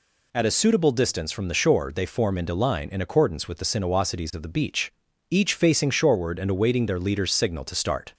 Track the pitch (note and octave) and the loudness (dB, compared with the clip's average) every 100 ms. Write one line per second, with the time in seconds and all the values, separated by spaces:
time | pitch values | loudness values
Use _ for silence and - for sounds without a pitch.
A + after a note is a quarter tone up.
0 | _ _ _ B2 A2 - A3 A3 D#3+ A#2+ | _ _ _ 0 0 2 4 4 4 2
1 | A#2+ - D#2 - F#2 E2+ D#3+ A2+ C#2 D#2+ | 0 0 -6 -4 -4 0 2 2 0 -4
2 | F#2 - G#2+ F#2 E2+ F2 C3 E2+ D2 F#2+ | -4 0 0 0 -2 0 0 -2 -4 -6
3 | F#2 D#3 D3 D#2 - - - A2+ F2+ F#2 | 0 2 2 0 -8 -6 -4 -2 0 0
4 | F#2 F2 D#2+ E2+ E2 F2 C#3 - - _ | 0 -4 -6 -8 -6 -4 -2 -4 -6 _
5 | _ _ _ F#3 G3+ - E3+ D3+ C#3+ - | _ _ _ 0 0 2 2 4 0 2
6 | D#3 G#2+ E2+ F2 G2 F#2+ A2+ B2 A2 F#2 | 2 2 0 -2 -2 2 2 2 0 0
7 | F#2 G2+ F#2 - G#2+ D#2+ C2+ - - C#2 | 0 0 0 0 -2 -4 -6 -6 -4 -4
8 | - | -6